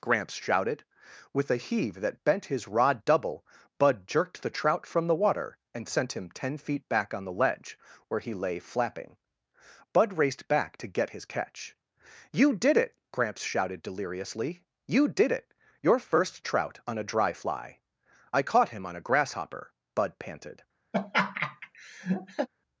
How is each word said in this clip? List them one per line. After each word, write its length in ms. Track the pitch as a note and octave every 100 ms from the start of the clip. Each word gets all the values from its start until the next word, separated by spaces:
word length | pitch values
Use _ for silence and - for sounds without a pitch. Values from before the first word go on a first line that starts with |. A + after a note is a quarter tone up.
Gramps 300 | A2+ A2+ F2+
shouted. 500 | - - F#2+ G2+ D3+ _ _ - - -
With 200 | C#3 C#3
a 60 | B2
heave 440 | - A#3 A#2+ F2+
that 220 | G2+ -
bent 220 | - F#3+
his 220 | - C3+ -
rod 380 | G#2+ C3 B2+
double, 400 | - D3+ G2 D2 _ - _ _
Bud 300 | C#3+ A2 F#2
jerked 340 | D3+ F3+ -
the 80 | A#2
trout 380 | - D3+ E3 -
from 180 | E3+
the 80 | E3+
water 460 | D#3+ G3+ F2+ B1 - _
and 120 | - A2
sent 260 | - B2+
him 180 | A2 F2+
ten 260 | - C3 D3
feet 320 | - C#3+ _
back 240 | A2+ G2+
on 100 | G2+
the 80 | F#2+
ledge, 460 | F#2 B2 - - - - - _
where 120 | A2
he 140 | B2
lay 240 | G2 F#2 F2
flapping. 600 | - A#2+ A#2 - - - _ _ _ _ - - _
Bud 220 | F3 G#3+
raced 340 | F3 C#3+ - -
back 300 | D3 E2+ -
to 100 | G2+
get 220 | G#2 G#2
his 160 | F#2
catch. 520 | - - - - - _ _ _ - - -
"You 240 | D3+ C#4+
did 220 | G3+ A#3+ C#4
it!" 200 | G#2 _ _
Gramps 300 | - A2+ -
shouted 420 | - A2 F#2+ F#2
deliriously. 840 | G2+ F#2+ F#2 F2+ G2 A2 C3 F3+ _ _ -
"You 220 | G3+ C#4+
did 240 | - B3
it! 200 | - _ _ _ _
Your 180 | D#3 B3
first 460 | - - F#3 -
trout 340 | - A#2 D#2 - -
on 100 | A2
a 60 |
dry 300 | G#2 A2+ G2
fly!" 480 | E2 F#2+ C2+ A#1 - _ _ _ _ _
"I 80 | C3+
caught 280 | C#3 A#3+ A3+
him 160 | G#2+
on 100 | F#2
a 60 | F2
grasshopper," 720 | F2 C3+ C3+ G#2 D#2 - - _ _
Bud 220 | - G2 _
panted. 460 | - D#2+ - - _ _ _ G3 - - - - - - - - - - F#3 F#3+ - - B3 _ _ _